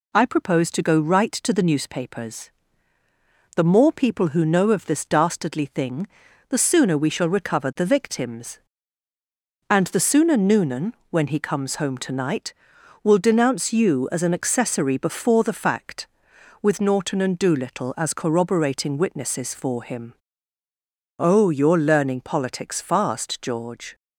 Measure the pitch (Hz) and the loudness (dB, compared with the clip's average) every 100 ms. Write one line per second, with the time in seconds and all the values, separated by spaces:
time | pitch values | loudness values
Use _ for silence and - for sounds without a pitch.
0 | _ 202 254 330 - 170 170 - 175 160 | _ 0 2 0 0 0 2 -2 2 2
1 | 151 190 226 - - 208 180 139 - - | 2 0 0 -4 -2 0 2 0 -4 -10
2 | 123 - 113 - - _ _ _ _ _ | -10 -10 -12 -12 -20 _ _ _ _ _
3 | _ _ _ _ _ - 165 196 285 - | _ _ _ _ _ 0 4 6 4 2
4 | 247 - 175 160 156 175 208 202 - 151 | -2 0 0 0 2 2 2 0 -2 -6
5 | - 156 170 - 165 156 139 - 131 127 | 0 0 2 -2 -8 -6 -6 -6 -6 -6
6 | 202 _ _ _ _ 254 - 349 226 151 | -10 _ _ _ _ -2 2 4 4 4
7 | 151 - 170 196 - 156 135 - 180 277 | 0 0 0 0 -2 -2 -2 -4 0 0
8 | - - 123 117 120 - _ _ _ _ | -2 -8 -8 -8 -14 -18 _ _ _ _
9 | _ _ _ _ _ _ _ 202 180 196 | _ _ _ _ _ _ _ 2 2 0
10 | - 285 330 262 190 214 156 127 196 - | 2 2 4 2 4 2 2 -2 -6 -8
11 | _ 170 147 151 - 147 135 - 143 127 | _ -2 0 -4 -4 -6 -4 -4 -4 -4
12 | - 131 131 196 - _ _ _ - - | -6 -6 -4 -6 -8 _ _ _ -20 -4
13 | 208 208 226 220 240 233 - 226 220 131 | 4 4 4 4 4 0 -2 2 2 2
14 | 131 165 175 175 - - 233 - 139 135 | 0 0 0 0 -2 0 0 0 0 0
15 | 165 - - 226 220 185 175 117 - - | -2 -2 2 2 2 -2 -4 -4 -8 -16
16 | - _ _ _ - - 208 - 202 202 | -18 _ _ _ -20 -2 -2 0 0 0
17 | 185 196 190 180 190 147 123 - 127 147 | -2 -2 0 2 2 2 -2 -8 -8 -4
18 | 160 - 165 165 180 185 147 131 151 143 | -6 -2 0 0 2 0 -2 -2 -6 -2
19 | 185 151 123 - 123 - 139 120 - 123 | -2 -4 -8 -6 -8 -6 -6 -6 -8 -12
20 | 117 _ _ _ _ _ _ _ _ _ | -12 _ _ _ _ _ _ _ _ _
21 | _ - 170 208 202 139 147 175 151 156 | _ -2 2 4 4 2 2 4 4 2
22 | 135 127 - 156 127 - - - - 175 | 2 -4 -4 -4 -4 -8 -10 -10 -2 0
23 | 185 113 - - - 117 117 117 - - | 0 -4 -8 -8 -6 -6 -8 -14 -18 -20
24 | _ | _